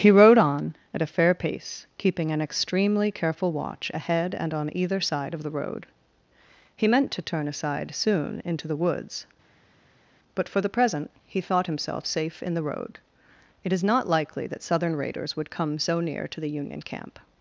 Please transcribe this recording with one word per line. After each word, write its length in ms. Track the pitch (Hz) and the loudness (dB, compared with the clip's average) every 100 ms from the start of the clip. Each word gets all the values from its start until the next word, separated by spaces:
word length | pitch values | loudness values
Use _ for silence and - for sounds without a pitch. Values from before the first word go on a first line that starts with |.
He 80 | 208 | 10
rode 300 | 196 214 233 | 10 10 10
on 340 | 156 143 156 - _ | 6 2 -4 -8 _
at 60 | 165 | -4
a 100 | 156 | -2
fair 220 | - 170 | 2 4
pace, 500 | 175 160 - - - - - | 4 -2 -6 -10 -16 -18 0
keeping 320 | 196 175 156 | 0 0 -2
an 100 | 156 | 0
extremely 680 | 156 - - 185 202 208 208 | -2 -4 -2 0 2 2 0
careful 400 | - 160 160 180 | 0 -2 0 -2
watch 400 | 151 143 - - | -2 -6 -8 -8
ahead 420 | 165 - 170 175 | -6 -2 0 0
and 160 | - 160 | -2 -4
on 240 | 156 151 | -2 -4
either 240 | - 180 190 | -2 -2 -2
side 360 | - 147 139 | -2 -4 -4
of 80 | 156 | -6
the 80 | 151 | -6
road. 340 | 151 - - - _ _ _ _ _ _ - _ | -4 -4 -8 -12 _ _ _ _ _ _ -20 _
He 120 | - 214 | -2 2
meant 240 | 247 277 | 2 0
to 100 | - | -4
turn 260 | - 160 147 | -4 -4 -4
aside 440 | - 151 143 147 | -4 -4 -4 -6
soon 480 | - 220 190 143 - | -2 0 0 -2 -6
into 240 | 175 165 156 | -4 -6 -4
the 80 | |
woods, 520 | 151 175 - - - - _ _ _ _ _ _ _ _ _ _ | -2 0 -2 -6 -14 -14 _ _ _ _ _ _ _ _ _ _
but 140 | - 175 | -6 -2
for 120 | 202 | -2
the 140 | 196 | -2
present 380 | 240 247 156 - _ _ | 2 2 0 -6 _ _
he 120 | 190 | -6
thought 280 | - 180 185 | 0 0 0
himself 360 | 151 - - | -4 -4 -6
safe 380 | - 165 160 - | -4 -4 -4 -6
in 140 | 180 170 | -4 -2
the 80 | |
road 340 | 151 - 50 - _ _ _ - _ _ | -2 -6 -8 -14 _ _ _ -20 _ _
it 80 | 185 | -2
is 120 | 185 | 0
not 260 | 196 247 - | 2 2 2
likely 380 | 160 151 - 160 | 0 0 -6 -8
that 160 | - | -8
Southern 320 | - 170 170 156 | -2 0 0 -2
raiders 400 | 135 - 151 - | -4 -6 -6 -6
would 160 | 151 | -8
come 260 | - 156 151 | -4 -2 -2
so 220 | - 170 | -2 0
near 260 | 170 139 - | -2 -4 -8
to 140 | - | -6
the 100 | 151 | -6
Union 320 | 147 143 147 | -6 -6 -10
camp. 380 | - - - - _ _ | -10 -12 -12 -18 _ _